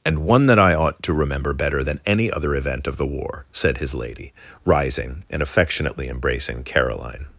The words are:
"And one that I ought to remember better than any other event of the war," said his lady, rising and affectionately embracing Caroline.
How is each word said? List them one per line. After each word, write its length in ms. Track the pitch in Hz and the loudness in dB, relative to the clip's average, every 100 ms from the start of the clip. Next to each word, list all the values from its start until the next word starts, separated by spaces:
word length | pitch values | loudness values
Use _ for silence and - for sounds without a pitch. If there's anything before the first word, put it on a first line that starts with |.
"And 160 | 80 78 | 0 0
one 280 | 78 123 139 | 4 6 8
that 120 | 110 | 8
I 140 | 95 | 6
ought 300 | 80 80 - | 6 2 0
to 100 | - | -2
remember 400 | 76 73 69 71 | 0 0 0 -2
better 300 | 71 73 71 | -2 -2 0
than 180 | 71 73 101 | -2 -4 0
any 260 | 104 113 | 0 0
other 240 | - 73 69 | -2 -2 -2
event 320 | 69 65 71 | -2 -4 -6
of 100 | 69 | -4
the 80 | 69 | -4
war," 400 | 69 - - - | -4 -6 -10 -8
said 260 | - - - | 0 0 0
his 160 | 69 | -4
lady, 400 | 64 60 60 - _ - - | -6 -8 -10 -16 _ -20 -6
rising 640 | 90 76 69 - 60 67 - | 2 2 2 -4 -6 -10 -8
and 120 | 76 | -6
affectionately 680 | 73 - 85 - 73 - 64 | 0 2 2 0 -4 -4 -8
embracing 560 | 62 65 62 - 58 | -4 -2 0 -2 -4
Caroline. 640 | 64 - 62 50 60 60 67 | -2 0 0 -4 -10 -12 -14